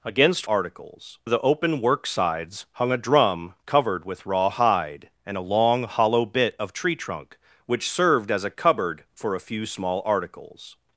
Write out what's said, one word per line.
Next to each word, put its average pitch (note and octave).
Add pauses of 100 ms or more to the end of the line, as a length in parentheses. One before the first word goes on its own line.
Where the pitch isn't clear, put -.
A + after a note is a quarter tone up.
Against C3+
articles -
of -
the A#2
open D3+
work B2+
sides E2
hung B2
a B2+
drum A2 (120)
covered G#2+
with F#2
raw F#2+
hide, F2+ (160)
and G2+
a F#2
long A2+
hollow A#2
bit A#2
of G#2
tree E3+
trunk, E2 (300)
which A#2
served C#3
as G2
a G2
cupboard G2 (100)
for G2+
a F2+
few A2
small F#2+
articles. F2 (200)